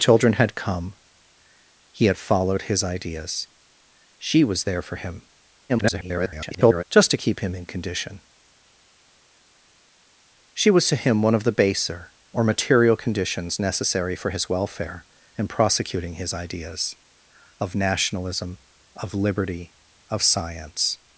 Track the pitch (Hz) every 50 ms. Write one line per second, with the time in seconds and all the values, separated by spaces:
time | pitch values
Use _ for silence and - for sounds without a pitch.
0 | - - 117 113 - 117 107 - 120 104 - - - 117 92 87 87 90 92 _
1 | _ _ _ _ _ _ _ _ _ _ _ _ _ _ _ _ _ _ _ -
2 | 120 101 92 - - - 104 92 95 92 95 95 - - 104 92 101 90 90 92
3 | - 87 82 80 80 82 - - - _ _ _ _ _ _ _ _ _ _ _
4 | _ _ _ _ - - - 156 151 110 95 - - 101 92 87 85 - 87 -
5 | - 90 90 - _ _ _ _ _ _ _ _ _ - 127 113 104 101 - -
6 | 90 90 90 87 92 92 - 78 78 - - - - 113 110 85 90 _ - 220
7 | - - - - - 120 107 - - 92 92 92 87 - - 92 85 90 87 -
8 | - - 101 98 _ _ _ _ _ _ _ _ _ _ _ _ _ _ _ _
9 | _ _ _ _ _ _ _ _ _ _ _ _ _ _ _ _ _ _ _ _
10 | _ _ _ _ _ _ _ _ _ _ _ - - 214 190 175 156 - 156 123
11 | - 139 110 107 107 110 110 110 110 120 107 - 101 98 98 - - - 87 87
12 | 90 - _ _ _ _ - 117 113 110 107 - - - 139 120 117 117 113 -
13 | - 120 104 104 92 - - - 85 85 - - 101 95 92 - - - - 95
14 | 90 92 90 - - 95 87 92 - - 92 90 98 98 - - 90 82 87 87
15 | - _ _ _ _ _ _ - 104 95 - - 110 101 - - 110 - - 92
16 | 85 85 85 85 92 85 - 87 87 87 90 87 80 82 85 - - - - _
17 | _ _ _ _ _ _ _ - _ _ _ _ 104 95 90 101 98 95 95 -
18 | - - - 92 90 92 87 - 101 90 90 - _ _ _ _ _ _ _ -
19 | - 90 - 98 101 104 101 104 95 90 87 85 87 - _ _ _ _ _ _
20 | _ _ 110 104 - - - 98 82 82 82 82 80 76 - - - - - -
21 | _ _ _